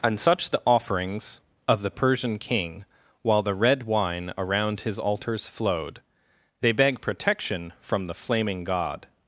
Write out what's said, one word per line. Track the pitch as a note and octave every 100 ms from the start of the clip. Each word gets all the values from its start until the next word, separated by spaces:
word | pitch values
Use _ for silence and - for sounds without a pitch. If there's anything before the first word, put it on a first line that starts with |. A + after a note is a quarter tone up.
And | A#2 G#2+
such | E3 F3 -
the | -
offerings | - A#2+ - F#2+ F#2 G#2 - - _ _ -
of | G#2+
the | G2+
Persian | - C3 B2+ B2 G#2+
King; | - A2+ E2+ E2+ G2 _ _ _
While | A2+ G#2+
the | G#2
red | F#2+ A#2+ C#3
wine | A2 G#2+ F#2 F2 F2+ -
around | F#2 G2+ G#2+ G#2
his | A#2 G2
altars | G2 G#2 - A2 -
flowed | - G#2+ F2 D#2 - _ _ _ _ _ _
They | A#2
beg | A2 C#3 C3
protection | - G2 - G3+ - F#2 E2+ -
from | - G2+
the | F2+
flaming | E2+ - A2+ G#2+ F#2
God. | F2 F#2 D#2 D2 - _